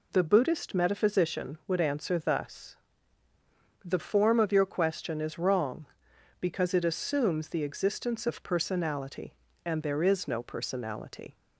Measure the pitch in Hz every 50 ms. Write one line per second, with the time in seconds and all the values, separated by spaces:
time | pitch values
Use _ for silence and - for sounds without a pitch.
0 | _ _ - 190 170 156 208 226 262 320 330 - - - - 180 175 180 202 -
1 | - 208 208 196 170 - - 160 135 - 156 - _ - 185 165 165 147 143 147
2 | - - 180 165 - 160 143 135 - - - - - - - _ _ _ _ _
3 | _ _ _ _ _ _ _ _ _ _ _ _ _ _ _ _ - 175 190 170
4 | - - - 202 208 220 233 233 214 185 202 196 196 190 - - 170 160 156 -
5 | - - 160 151 156 156 - - 170 185 196 185 151 131 131 147 151 _ _ _
6 | _ _ _ _ _ _ _ _ - 180 - - 185 180 - 180 165 170 165 -
7 | - - - 285 254 196 160 156 156 - - 165 147 143 147 - - 202 - -
8 | - 240 233 226 - 165 147 - _ - 180 165 - - 190 180 170 160 147 143
9 | 135 139 - - - - _ _ _ _ _ _ _ 175 165 156 151 151 143 147
10 | 170 190 202 185 - - 123 113 123 - - 139 123 - - 127 117 110 107 113
11 | - - - - - - _ _ _ _ _